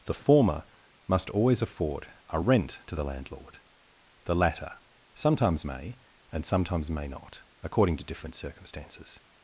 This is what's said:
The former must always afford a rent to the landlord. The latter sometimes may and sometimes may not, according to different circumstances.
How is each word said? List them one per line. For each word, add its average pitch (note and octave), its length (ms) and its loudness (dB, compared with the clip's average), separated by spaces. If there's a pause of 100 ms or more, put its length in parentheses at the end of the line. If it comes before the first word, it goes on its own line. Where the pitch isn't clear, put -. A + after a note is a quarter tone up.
The E2+ 80 -2
former B2 520 6 (420)
must F#2 220 2
always A#2 320 2
afford D#2 460 -4 (220)
a D#2+ 100 0
rent G2 500 2
to - 80 -8
the D#2 80 -2
landlord. C2+ 560 -10 (640)
The F2 100 0
latter E2+ 440 -2 (340)
sometimes G#2 520 2
may C#2+ 360 -8 (340)
and D#2 120 -4
sometimes F2 460 0
may D2 160 -4
not, - 360 -14 (200)
according F2+ 340 2
to - 80 -10
different - 300 -10
circumstances. - 840 -12 (220)